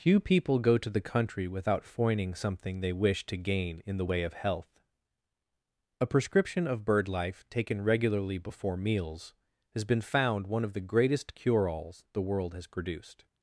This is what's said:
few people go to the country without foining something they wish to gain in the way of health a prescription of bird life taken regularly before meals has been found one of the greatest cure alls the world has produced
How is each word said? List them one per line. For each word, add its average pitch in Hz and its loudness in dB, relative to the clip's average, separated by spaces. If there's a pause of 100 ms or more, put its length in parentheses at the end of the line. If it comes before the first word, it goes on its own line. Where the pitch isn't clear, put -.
few 190 6
people 175 4
go 117 6
to 113 -4
the 101 -2
country 110 -2
without 95 -2
foining 107 0
something 92 -4
they 92 0
wish 95 2
to 95 -6
gain 90 -2
in 98 -4
the 95 0
way 87 0
of 82 -2
health - -4 (1200)
a 127 2
prescription 175 2
of 113 -4
bird 104 2
life 90 -4
taken 110 -2
regularly 104 2
before 92 -6
meals 92 -4 (400)
has 110 -4
been 113 0
found 113 0
one 113 -2
of 104 -6
the 98 -8
greatest 131 0
cure 110 2
alls 80 -8
the 104 -2
world 95 -2
has 87 -10
produced - -10 (180)